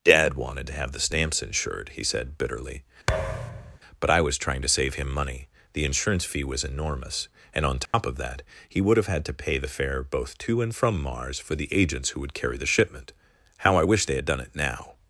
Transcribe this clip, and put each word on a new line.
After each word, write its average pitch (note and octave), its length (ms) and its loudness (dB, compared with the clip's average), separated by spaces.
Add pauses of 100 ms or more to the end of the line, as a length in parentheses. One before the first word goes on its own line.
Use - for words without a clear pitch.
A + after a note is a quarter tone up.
"Dad D#2 300 8
wanted B1+ 320 -6
to C2+ 80 -8
have C2+ 200 -4
the - 60 -8
stamps D#2+ 440 0
insured," G1+ 460 -6
he - 140 -10
said B1+ 320 -2
bitterly, B1 480 -6 (1160)
"but - 80 2
I E2 140 6
was C#2 160 0
trying C2 240 -2
to C2 60 0
save C2+ 260 0
him C#2 200 -4
money. C2+ 360 -4 (240)
The D#2 100 0
insurance E2 400 0
fee C#2 220 -4
was C2+ 180 -4
enormous, C#2 640 -4 (260)
and D#2 120 2
on C2 140 0
top - 260 0
of B1 140 -4
that B1+ 240 -8 (260)
he - 120 0
would G#2 140 6
have G#2+ 120 4
had D#2 180 0
to C#2+ 80 -4
pay C#2 260 -2
the C2+ 80 -4
fare C2+ 380 -4
both C2+ 340 -4
to A#2 220 0
and A#2 120 -2
from G#2 300 2
Mars B1+ 340 -6
for - 200 -4
the D2 160 -4
agents D2+ 380 2
who C#2 100 -6
would C#2 120 -8
carry A#1+ 240 -2
the C2+ 100 -4
shipment. - 440 2 (460)
How F#2+ 180 4
I E2 80 6
wish G2 240 4
they C2 120 0
had C2 100 -2
done C2+ 160 0
it - 120 -14
now!" C#2+ 420 -4 (140)